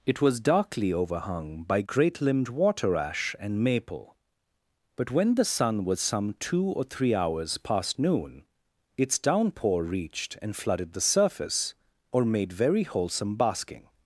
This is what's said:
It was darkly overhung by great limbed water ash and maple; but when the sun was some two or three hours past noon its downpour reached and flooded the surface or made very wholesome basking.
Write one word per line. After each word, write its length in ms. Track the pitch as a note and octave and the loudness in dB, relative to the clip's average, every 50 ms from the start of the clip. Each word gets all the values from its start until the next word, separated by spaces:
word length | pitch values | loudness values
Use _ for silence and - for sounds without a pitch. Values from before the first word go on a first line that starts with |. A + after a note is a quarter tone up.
| _ | _
It 160 | - C3 - | -2 0 4
was 180 | D3 C#3 B2 A#2 | 4 2 2 4
darkly 520 | A2 C#3+ D#3+ G3 G3+ _ - B2 G#2 F#2+ | 2 4 4 4 2 _ -2 -2 0 0
overhung 720 | E2+ E2+ F2+ E2+ F2 E2+ - G2 F2+ E2+ D#2 D#2 D#2 D#2+ E2 | 2 0 0 0 -2 -4 -4 -4 -4 -4 -6 -8 -10 -10 -2
by 180 | E2+ G2 G2+ | 0 0 0
great 400 | G2+ - - B2+ D3+ F3 E3+ - | 0 0 2 2 2 2 2 0
limbed 280 | C#3+ C#3 C3+ C3+ B2+ A#2+ | 0 2 2 2 0 -2
water 460 | A#2+ C#3+ F3+ G#3 G3+ - - G2 F2 | 0 2 2 2 2 2 0 2 2
ash 400 | D#2 D2 D2+ D#2+ - - - - - | 0 0 -2 -4 -6 -6 -6 -6 -6
and 240 | G2 G#2 G#2 G#2 A#2 | -6 -4 0 2 2
maple; 520 | B2+ B2 A#2 - - F2 C2 G1+ - _ _ _ _ _ _ _ _ _ _ _ _ _ _ _ _ _ | 2 2 0 -2 -4 -12 -12 -12 -16 _ _ _ _ _ _ _ _ _ _ _ _ _ _ _ _ _
but 160 | - B2 - | -6 -4 0
when 240 | B2 D#3+ G3 A#3 B3 | 2 2 4 4 4
the 100 | A#3+ A3+ | 2 2
sun 400 | - - - B2 A2+ A2 G#2 F#2 | 0 2 2 2 2 2 0 0
was 140 | F2+ F#2+ - | 0 0 0
some 340 | - - - G#2 G2+ G#2 G#2 _ | 0 -2 0 0 -2 -2 -4 _
two 260 | - - F3+ F3 F#3+ | -4 -2 0 0 0
or 180 | G3 - - C3 | 0 -2 -4 -6
three 300 | - - - C3 B2 A2 | -6 -4 0 2 2 2
hours 440 | F#2+ F2+ E2 D#2+ D#2+ D#2+ D#2+ - | 2 2 0 0 -2 -4 -4 -6
past 420 | - _ - A2+ G2 F2+ - - - | -8 _ 0 0 0 0 -2 -2 0
noon 460 | C3+ F3+ F3 A2 D2+ C2+ B1+ C#2 - _ _ _ _ _ _ _ _ _ _ | 0 2 2 0 -2 -6 -14 -20 -20 _ _ _ _ _ _ _ _ _ _
its 220 | - C3 C3 - - | -2 0 0 0 0
downpour 640 | - C#3 E3+ G#3 A3+ G3+ - - - G#2+ F#2 F2 E2 | 0 2 2 4 2 0 -2 0 0 2 2 2 0
reached 540 | E2 F#2 F#2+ E2 D#2 - - - - - - | -2 -2 -4 -4 -6 -8 -10 -10 -10 -10 -8
and 140 | - G#2+ G2+ | -8 -8 -8
flooded 380 | - - A2+ F#2 F2 F#2 E2+ E2+ | -4 -2 -2 -2 -2 -2 -6 -4
the 80 | F#2+ | -2
surface 720 | - - - G3 G#3 F#3+ - - D#2+ - - - - - - _ _ _ _ _ _ _ | 0 2 4 4 4 2 2 -4 -6 -4 -4 -4 -4 -6 -10 _ _ _ _ _ _ _
or 140 | - B2+ B2 | 0 0 2
made 260 | A2+ A2 G#2 G2 F2+ | 2 2 0 0 -2
very 320 | F2+ F2+ A#2 C#3+ F#3 A3 F#3+ | 0 0 2 2 2 2 0
wholesome 520 | - - G2+ F2+ F2 - - G#2 G2+ G#2 | 0 -2 -2 -2 -2 -2 -4 -4 -4 0
basking. 520 | A2 B2 A2+ F#2+ - - - - - - _ _ _ _ | 2 0 0 0 -2 -8 -10 -12 -16 -16 _ _ _ _